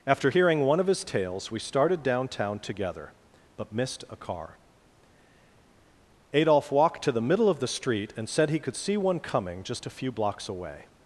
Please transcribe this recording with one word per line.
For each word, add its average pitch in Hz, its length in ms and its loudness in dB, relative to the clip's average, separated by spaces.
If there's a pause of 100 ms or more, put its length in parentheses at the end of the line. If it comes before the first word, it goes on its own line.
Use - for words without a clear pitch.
After 135 240 4
hearing 165 320 4
one 143 180 4
of 185 80 0
his 190 160 0
tales, 95 500 -4
we 110 80 -6
started 156 440 0
downtown 123 560 -2
together, 90 540 -8 (440)
but - 160 -10
missed 123 360 -4
a 110 80 -14
car. 85 420 -10 (1700)
Adolf 151 380 6
walked 139 340 4
to 147 60 4
the 117 100 0
middle 190 280 4
of 156 120 0
the 123 60 0
street 107 500 -2
and 110 120 -6
said 156 220 2
he 160 80 0
could 131 160 -4
see 202 220 -2
one 185 220 0
coming 92 440 -4
just - 240 -8
a - 40 -8
few 131 200 -6
blocks 104 380 -4
away. 87 380 -10 (180)